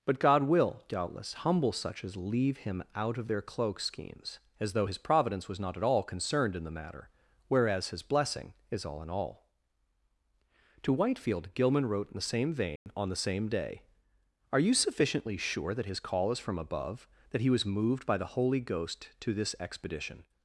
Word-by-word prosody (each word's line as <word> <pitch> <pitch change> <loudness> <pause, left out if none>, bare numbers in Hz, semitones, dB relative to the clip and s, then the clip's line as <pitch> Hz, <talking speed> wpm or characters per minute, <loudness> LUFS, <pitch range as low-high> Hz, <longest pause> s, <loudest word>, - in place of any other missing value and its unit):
But 135 -1 +2
God 145 0 +8
will, 170 +5 +4
doubtless, - - -5
humble 170 -2 +3
such - - -5
as 95 0 -8
leave 120 +9 +1
him 95 -7 -5
out 110 +4 -1
of 120 -2 -6
their 105 -2 0
cloak 105 -2 -3
Schemes, - - -6 0.2
as 105 -2 -2
though 105 -3 +2
his 95 -2 -4
Providence 145 - +3
was 100 -2 -7
not 90 -2 -4
at - - -9
all - - +5
concerned 95 +4 0
in 85 - -6
the 80 - -8
matter 80 -1 -11 0.4
whereas 115 -8 +4
his 90 - -7
Blessing 145 - 0 0.2
is - - -4
all 75 +2 -8
in 80 - -11
all." 100 +3 -5 1.4
To - - +4
Whitefield, 130 - 0
Gilman 130 +2 +4
wrote 100 -2 -1
in - - -20
the 95 - -7
same 120 - +1
vein, 100 - -4
on 100 -2 -2
the 95 - -4
same 100 +3 0
day: - - -3 0.7
"Are 135 - +5
you 215 - +6
sufficiently 370 +10 +3
sure - - -1
that 120 -4 -3
his 95 -1 -4
call 95 +4 0
is 125 - -2
from 100 -6 -4
above, 80 -1 -6 0.2
that - - -1
he 130 - +4
was 120 -3 +5
moved 110 +6 0
by 100 - +3
the 95 - -6
Holy 130 +1 +3
Ghost 85 -9 -5
to 115 - -1
this 105 0 -1
Expedition? - - -7
110 Hz, 195 wpm, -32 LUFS, 95-130 Hz, 1.4 s, God